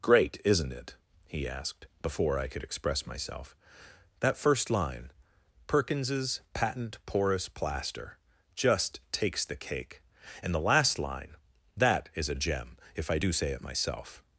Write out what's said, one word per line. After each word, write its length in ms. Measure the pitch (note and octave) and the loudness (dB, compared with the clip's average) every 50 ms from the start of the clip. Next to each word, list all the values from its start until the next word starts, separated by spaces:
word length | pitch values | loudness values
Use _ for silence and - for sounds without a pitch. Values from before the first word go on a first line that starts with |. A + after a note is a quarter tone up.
"Great, 400 | - A#2 A#2+ A2+ E2 C#2+ - - - | 8 8 8 8 8 4 -2 0 4
isn't 280 | G2+ G#2 E2+ C#2+ C2 | 4 4 4 2 -2
it?" 240 | B1 B1 B1+ - - _ _ _ _ - _ | -6 -10 -12 -14 -18 _ _ _ _ -20 _
he 200 | - - D2+ C2+ | -10 -6 -4 -4
asked, 400 | B1 C2 C2+ C2+ - - _ - - _ _ | -4 -6 -6 -8 -8 -10 _ -20 -20 _ _
before 380 | - D#2 - - E2+ D2+ C#2 C2+ | -6 -4 0 2 2 2 2 0
I 80 | C2+ | -2
could 160 | C2 - - - | -4 -6 -8 -8
express 420 | - - - - D2 C#2+ - - | -8 -10 -2 -2 0 0 0 -4
myself. 500 | A#1+ - - - - - - - - - _ _ - - - - - - - - _ _ _ | -6 -8 -8 -8 -8 -8 -10 -12 -14 -18 _ _ -20 -20 -20 -20 -20 -20 -20 -20 _ _ _
"That 180 | - C3 B2+ | 2 2 2
first 320 | - - D3 C#3+ A#2+ - - | 4 4 4 4 4 2 0
line, 420 | A#2 G2+ E2 C#2 B1+ A#1 A#1+ - - - - _ _ _ _ _ _ - - | 2 0 0 -2 -4 -8 -12 -14 -16 -20 -20 _ _ _ _ _ _ -20 -4
'Perkins's 760 | - - D3 C3+ - D3+ C#3+ C3 B2 C#3 C3+ C3 B2+ - - _ _ _ | 2 2 2 2 2 -2 -2 0 -2 -2 -2 -2 -4 -6 -8 _ _ _
Patent 440 | - A#2 A2+ - B2+ A#2+ A2 - - _ | -2 0 0 0 -4 -6 -6 -8 -12 _
Porous 420 | - - G2+ G2 G2 F#2+ F#2 - - | -2 0 2 4 4 2 0 -2 -8
Plaster,' 680 | _ - - D2 C#2+ C2 - - - - - - - _ _ _ _ _ _ _ _ | _ -4 -4 -2 -2 -4 -6 -6 -8 -8 -12 -12 -16 _ _ _ _ _ _ _ _
just 440 | - - B2+ A2 F#2 - - - - _ _ | 2 4 4 4 4 2 -4 -6 -14 _ _
takes 340 | - - A2 G2 - - - | -4 -2 -2 0 0 -2 -4
the 100 | - C#2 | -4 -8
cake. 460 | C2 - - D2 C2 B1 _ - - _ _ _ _ - - - - | -10 -6 -6 -6 -6 -6 _ -18 -20 _ _ _ _ -20 -18 -16 -6
And 120 | - F2+ F2 | -4 -2 0
the 60 | D#2 | 2
last 400 | D#2+ G2+ C3 D#3 C3+ - - - | 4 4 4 6 4 2 0 0
line! 360 | D2 C#2 C2+ C2 - - - - _ _ _ _ _ _ _ | -4 -4 -6 -8 -10 -14 -18 -20 _ _ _ _ _ _ _
That 320 | G2+ B2 B2 G2 C2+ - - _ | 2 4 4 4 2 -2 -6 _
is 140 | F#2 D2+ D2+ | -4 -2 -2
a 60 | C#2+ | -2
gem, 420 | C2+ C2+ E2 D2 C2 A#1 A#1 - - - - - | -2 -2 -2 -2 -2 -6 -12 -16 -20 -20 -10 -8
if 140 | - D#2+ - | -6 -2 -2
I 100 | E2 | 0
do 140 | D#2 F2 F#2+ | 0 2 0
say 200 | D#2+ - D#2+ C#2+ | 0 0 0 -2
it 100 | C2+ B1+ | -2 -4
myself. 600 | - C2+ C2 - - D2 A#1+ - - - - - _ _ _ | -8 -6 -4 -2 -2 -2 -4 -6 -10 -16 -18 -20 _ _ _